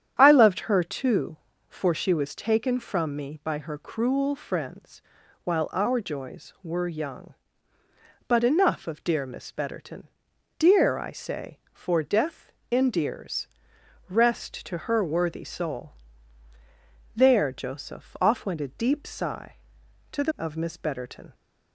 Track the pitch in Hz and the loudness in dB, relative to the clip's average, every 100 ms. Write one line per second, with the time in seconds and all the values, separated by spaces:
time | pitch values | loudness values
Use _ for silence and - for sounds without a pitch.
0 | _ - 277 294 220 180 - 196 170 - | _ 6 8 10 8 4 0 0 0 -2
1 | 254 208 135 156 _ _ _ - 185 160 | 0 0 -2 -10 _ _ _ -2 0 0
2 | - 165 143 - - 220 254 247 - 185 | 0 0 0 -4 0 0 2 -2 -2 -2
3 | 160 143 143 151 160 151 156 151 - - | -2 -4 -8 -8 -6 -6 -6 -10 -8 -2
4 | 240 269 277 277 - 175 131 - _ - | 0 0 0 -4 -4 -4 -4 -10 _ -20
5 | _ _ _ _ - 165 156 175 208 254 | _ _ _ _ -2 0 0 -2 0 -2
6 | - 143 131 156 - _ 165 175 175 156 | -2 -6 -8 -12 -18 _ -6 -4 -4 -4
7 | 147 131 - - _ _ _ _ _ _ | -6 -8 -16 -20 _ _ _ _ _ _
8 | - _ _ 233 240 311 359 165 - 151 | -20 _ _ 2 4 4 2 2 -8 -6
9 | - 156 131 - - - 143 - - - | -2 -2 -2 -10 -10 -6 -6 -8 -12 -14
10 | - _ _ _ _ _ 330 403 180 131 | -14 _ _ _ _ _ 4 6 4 0
11 | - - - 143 - - _ _ - 170 | -6 -10 -8 -8 -10 -16 _ _ -2 0
12 | 147 202 320 - _ _ _ 247 262 180 | 2 0 0 -6 _ _ _ 0 2 0
13 | 143 - - - - _ _ _ _ - | -2 -6 -8 -10 -10 _ _ _ _ -20
14 | - 190 240 233 - - - 170 - 226 | -4 2 2 0 -12 -16 -8 -8 -2 -2
15 | 170 165 175 - - - 170 127 151 - | 0 0 -2 -4 -14 -6 -6 -6 -10 -20
16 | - - - - - - - _ _ - | -20 -20 -20 -20 -20 -20 -20 _ _ -20
17 | - 220 262 240 143 131 123 139 - - | -14 4 6 6 2 -2 -8 -8 -12 -14
18 | - - 190 240 - 165 139 - 240 294 | -16 0 2 2 -4 -4 -6 -2 0 0
19 | - - 165 - - - _ - - _ | -4 -6 -4 -4 -12 -20 _ -20 -20 _
20 | _ - 285 - 156 151 165 - 156 135 | _ -4 -2 -2 -6 -4 -6 -4 -6 -6
21 | 123 - - _ _ _ _ | -10 -12 -18 _ _ _ _